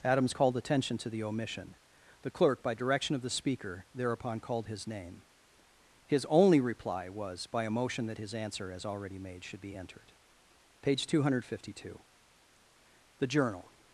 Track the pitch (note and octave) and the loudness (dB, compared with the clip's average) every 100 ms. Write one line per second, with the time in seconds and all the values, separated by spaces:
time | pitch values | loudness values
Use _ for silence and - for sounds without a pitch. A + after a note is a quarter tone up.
0 | C3 C3+ B2+ - C3+ B2 - C#3 - A2+ | 4 4 4 4 2 2 2 0 2 -4
1 | A#2+ A2 G#2+ A2 A2+ - F#2 - _ _ | -4 -4 -4 -4 -6 -8 -12 -18 _ _
2 | - - C3+ - E3 B2 B2+ G#2+ B2 C#3 | -20 -10 -10 4 4 4 -2 -2 2 2
3 | - C#3+ B2 - D3 B2+ G2+ F2+ - B2+ | 2 -2 -2 -2 -2 -2 -4 -10 -12 -4
4 | B2 A#2 B2+ A2 - A#2 A2 G#2 A2 G#2+ | -2 -2 -4 -6 -4 -4 -4 -8 -8 -8
5 | F2 G2 - _ _ _ _ _ _ _ | -10 -16 -20 _ _ _ _ _ _ _
6 | - C#3+ - D#3 G3 D#3 B2 G#2+ A2 F#2 | 0 0 6 8 10 8 6 -2 -4 -4
7 | F#2 G2+ G2 F2+ - A#2+ A2 A2+ B2+ - | -6 -8 -8 -8 -4 -2 0 -2 -2 -4
8 | A2+ A2 G#2+ A2+ G#2+ - F#2+ F#2 G#2+ G2+ | -6 -6 -8 -6 -6 -6 -10 -8 -8 -8
9 | G2 F#2+ F#2+ F2+ - G2+ G2 F#2 F2 - | -8 -10 -12 -12 -14 -12 -12 -12 -14 -16
10 | - - _ _ _ _ _ _ C#3+ C#3 | -20 -20 _ _ _ _ _ _ 0 0
11 | - D#3+ C#3+ B2+ - G#2+ - - F#2 F2 | 2 2 4 2 -2 -8 -8 -12 -14 -16
12 | - _ _ _ _ _ _ _ _ _ | -20 _ _ _ _ _ _ _ _ _
13 | _ _ C3+ D3 B2+ F2+ - - _ | _ _ 0 2 2 -2 -12 -20 _